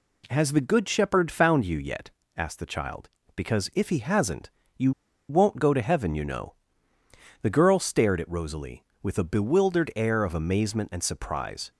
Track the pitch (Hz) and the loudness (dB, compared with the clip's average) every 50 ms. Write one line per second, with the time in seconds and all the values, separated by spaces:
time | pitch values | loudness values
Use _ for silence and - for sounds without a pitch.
0 | _ _ _ _ - - 123 147 156 135 143 156 131 - 208 240 190 - - - | _ _ _ _ -10 -4 0 0 0 2 2 0 2 4 0 0 2 0 0 0
1 | 202 - - 185 175 156 - - 170 165 165 139 104 90 80 76 69 69 55 - | 0 2 4 2 2 2 2 2 4 4 4 2 2 0 -2 -4 -4 -6 -8 -8
2 | - - _ _ _ _ _ - 82 78 - - 82 - - - 71 65 - - | -10 -16 _ _ _ _ _ -6 -6 -6 -6 -12 -12 -8 -6 -6 -6 -6 -8 -12
3 | - _ _ _ _ _ _ - 95 - 117 104 92 - _ - 214 - 185 135 | -16 _ _ _ _ _ _ -8 -2 0 0 -2 -2 -2 _ -4 -2 0 -2 -4
4 | 104 139 202 214 151 95 76 55 - - _ _ _ _ _ - 127 131 135 _ | -2 0 0 0 0 0 -4 -8 -10 -18 _ _ _ _ _ 0 0 0 0 _
5 | _ _ _ _ _ - 139 175 202 214 - 131 143 147 143 131 104 127 180 156 | _ _ _ _ _ 0 4 4 4 4 2 2 2 2 2 2 2 0 0 0
6 | 110 82 76 76 73 71 65 58 50 - _ _ _ _ _ _ _ _ _ _ | 0 -2 -2 -2 -4 -4 -6 -6 -8 -12 _ _ _ _ _ _ _ _ _ _
7 | _ _ - _ - - - _ - 107 98 139 170 190 196 180 - - - - | _ _ -20 _ -20 -20 -18 _ -4 0 4 4 6 6 4 4 0 -2 2 2
8 | 117 104 92 85 80 - 85 85 82 76 76 78 69 64 62 - _ _ _ _ | 4 4 2 0 -2 -4 -4 -6 -6 -6 -8 -8 -10 -10 -12 -16 _ _ _ _
9 | - 98 - - 90 78 - 107 101 113 160 196 196 190 175 170 160 - - 107 | -8 -4 -2 -2 -2 0 0 -2 0 2 2 2 2 2 2 0 -2 -2 -2 -2
10 | 110 113 110 110 104 90 82 82 80 85 95 101 110 104 107 110 104 - - 87 | -2 0 0 0 0 -2 -2 -2 -2 0 2 0 0 0 -2 -4 -4 -4 -6 -6
11 | - - 87 - - - 80 69 62 50 50 - - - _ | -6 -6 -6 -8 -8 -6 -6 -6 -6 -8 -10 -12 -14 -12 _